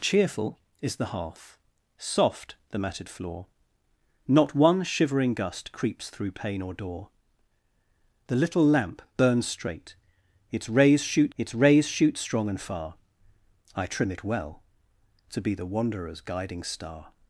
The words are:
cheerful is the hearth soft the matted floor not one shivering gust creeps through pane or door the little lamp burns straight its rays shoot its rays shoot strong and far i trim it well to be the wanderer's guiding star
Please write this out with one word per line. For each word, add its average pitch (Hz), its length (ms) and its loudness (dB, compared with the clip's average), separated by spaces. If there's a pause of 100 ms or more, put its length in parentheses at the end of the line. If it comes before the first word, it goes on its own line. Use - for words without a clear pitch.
cheerful 175 580 0 (220)
is 135 140 -4
the 127 100 -2
hearth - 540 -10 (360)
soft - 600 -2 (160)
the 110 80 -4
matted 95 300 -6
floor 87 380 -10 (800)
not 143 260 4
one 170 300 4
shivering 139 500 0
gust - 380 -6
creeps - 360 -6
through 101 220 -6
pane 98 300 -6
or 92 120 -8
door 90 380 -10 (1200)
the 123 80 0
little 165 280 2
lamp 135 380 2 (140)
burns 123 300 4
straight - 500 -10 (560)
its 113 160 -6
rays 143 340 6
shoot - 360 0
its 113 160 -6
rays 143 340 6
shoot - 320 2
strong 110 320 -2
and 98 100 -4
far 82 360 -8 (800)
i 92 100 -4
trim 98 260 -2
it 87 120 -10
well 95 400 -6 (680)
to - 100 -6
be 104 140 -2
the 90 140 -6
wanderer's 98 520 -4
guiding 90 440 -8
star 80 500 -12 (160)